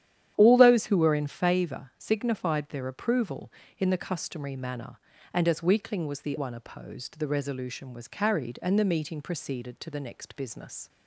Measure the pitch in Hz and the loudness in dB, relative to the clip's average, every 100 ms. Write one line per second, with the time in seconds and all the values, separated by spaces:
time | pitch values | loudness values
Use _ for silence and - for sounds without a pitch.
0 | _ _ _ - 220 247 247 240 - 190 | _ _ _ 6 8 10 10 8 4 4
1 | 160 151 147 - 180 185 170 - 131 _ | 4 2 -2 0 0 2 -2 -6 -12 _
2 | - 214 240 220 170 151 143 143 131 131 | -4 -2 0 -2 0 -2 -2 -6 -6 -4
3 | - 247 214 139 - - - _ 185 185 | -2 0 0 -6 -10 -18 -20 _ 0 0
4 | - 170 - 160 139 135 127 123 117 - | -2 -6 -6 -8 -8 -6 -6 -6 -10 -14
5 | _ _ - 185 170 160 170 208 - 190 | _ _ -4 2 2 2 2 2 0 -4
6 | 156 143 147 147 131 117 - - - - | -4 -4 -6 -4 -4 -6 -12 -14 -12 -12
7 | - 156 151 143 139 131 127 - 135 120 | -12 -6 -2 -2 -2 -6 -6 -8 -12 -12
8 | - - 214 190 117 - 180 202 202 165 | -14 -4 0 0 -4 -6 0 2 2 0
9 | 151 156 - 170 - 127 120 120 - 143 | -2 -8 -6 -8 -6 -6 -8 -12 -10 -8
10 | 131 - - - 127 - 120 - - _ | -8 -12 -16 -8 -8 -8 -14 -14 -18 _